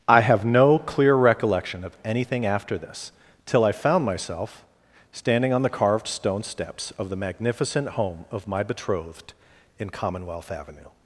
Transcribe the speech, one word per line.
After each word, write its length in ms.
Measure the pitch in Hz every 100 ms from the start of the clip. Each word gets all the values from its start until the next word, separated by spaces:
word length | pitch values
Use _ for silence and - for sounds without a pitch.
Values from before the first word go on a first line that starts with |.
| -
I 140 | 117
have 220 | 113 113
no 360 | 113 123 139 156
clear 360 | 156 - 139
recollection 680 | 135 123 113 113 90 - 92
of 120 | 90 -
anything 420 | 113 117 123 123
after 320 | 107 101 - 95
this 340 | - - - _ _ _
till 180 | - 127
I 80 | 110
found 320 | - 139 175
myself 640 | 123 90 - 85 107 - _ _ _ _ _
standing 420 | - - 120 131
on 80 | 127
the 80 | 131
carved 380 | - 104 107 -
stone 360 | - 107 98
steps 480 | - - 85 - - -
of 120 | 98
the 60 |
magnificent 720 | 95 98 90 117 117 135 151 139
home 360 | - 98 82 -
of 160 | 107 101
my 160 | 98
betrothed 680 | 104 - - 92 82 80 - _ _ _ _ _
in 120 | 101
Commonwealth 600 | - 101 90 90 85 -
Avenue. 400 | 80 73 73 71 _